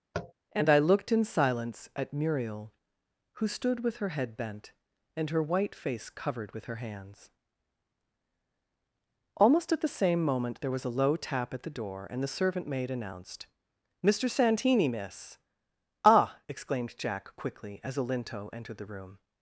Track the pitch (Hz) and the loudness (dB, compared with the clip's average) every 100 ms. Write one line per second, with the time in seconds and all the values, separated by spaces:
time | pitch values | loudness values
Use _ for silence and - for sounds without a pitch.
0 | _ - - _ _ - 156 147 156 196 | _ -10 -10 _ _ 0 6 6 6 4
1 | - 226 214 - 135 120 117 113 - - | 4 0 2 2 2 2 -4 -8 -10 -6
2 | 135 147 156 147 113 107 107 _ _ _ | -4 -2 0 0 -2 -6 -12 _ _ _
3 | _ _ _ - 214 - 247 247 233 226 | _ _ _ -4 -4 0 -2 0 -2 -2
4 | 196 147 123 113 113 104 - _ _ _ | -4 -2 -4 -4 -6 -8 -14 _ _ _
5 | _ - 156 160 156 185 202 - - 117 | _ -6 -2 0 0 0 0 -4 -6 -6
6 | - - 147 123 107 113 - 117 120 101 | -10 -6 -4 -4 -8 -8 -8 -8 -6 -8
7 | 98 98 - _ _ _ _ _ _ _ | -12 -18 -20 _ _ _ _ _ _ _
8 | _ _ _ _ _ _ _ _ _ _ | _ _ _ _ _ _ _ _ _ _
9 | _ _ _ - 220 320 - 320 - - | _ _ _ 4 6 6 4 0 0 0
10 | 185 170 160 127 120 117 135 127 127 120 | 2 4 2 0 -2 -4 -4 -2 -2 2
11 | 135 160 - 135 123 131 - 143 104 95 | 2 2 -2 -4 -4 -6 -8 -6 -6 -6
12 | 98 123 135 - 185 180 - 135 127 127 | -8 -4 -4 0 0 0 -4 -4 -2 -4
13 | 101 92 92 - - _ _ _ _ _ | -6 -10 -14 -18 -18 _ _ _ _ _
14 | 185 214 254 - 233 220 254 247 147 117 | 2 2 0 4 4 4 4 4 4 0
15 | 98 - - - _ _ _ _ _ _ | -8 -12 -18 -20 _ _ _ _ _ _
16 | 214 220 110 - - 139 - 131 120 - | 8 8 6 -4 -12 -10 -4 -2 -2 -4
17 | 123 98 - - 131 - 104 101 127 135 | -4 -4 -8 -8 -8 -6 -12 -8 -6 -4
18 | 123 127 117 110 104 117 113 110 101 98 | -2 -2 -4 -8 -8 -10 -12 -10 -10 -10
19 | 95 98 _ _ | -12 -16 _ _